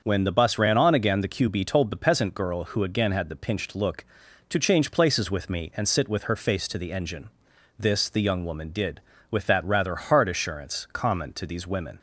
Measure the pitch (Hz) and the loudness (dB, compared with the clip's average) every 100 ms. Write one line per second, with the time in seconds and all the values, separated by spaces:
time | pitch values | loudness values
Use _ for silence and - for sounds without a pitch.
0 | - 101 95 92 120 - 107 110 165 151 | 2 2 4 4 4 4 4 6 6 4
1 | 104 98 98 - 120 101 95 151 120 98 | 2 2 0 0 0 0 2 2 2 0
2 | - 170 98 - 90 87 - 113 95 98 | 0 2 0 -2 -4 -4 -4 -2 -2 0
3 | 110 95 80 80 - 101 - 95 101 - | 0 0 -4 -6 -4 -4 -4 -2 -2 -4
4 | - - - - _ 165 - 175 139 - | -16 -20 -20 -20 _ -2 2 2 2 2
5 | 165 123 95 92 - 87 80 - 104 - | 2 2 -2 -4 -4 -6 -4 -4 0 0
6 | 120 104 - 110 - 95 - 98 87 95 | 0 -2 -2 -2 0 -2 -2 -6 -6 -6
7 | 82 82 - _ _ _ _ - 104 98 | -6 -8 -14 _ _ _ _ -2 0 0
8 | - 110 101 90 85 78 80 95 92 71 | 0 0 0 0 -4 -6 -8 -4 -4 -6
9 | _ - _ 107 - 95 85 101 90 85 | _ -20 _ -4 2 0 2 0 0 -4
10 | - 151 101 87 - 76 69 - - - | 4 4 4 -2 -6 -8 -10 -12 -10 -4
11 | 120 92 71 - 82 85 90 95 76 - | -2 -2 -6 -10 -8 -8 -4 -6 -6 -12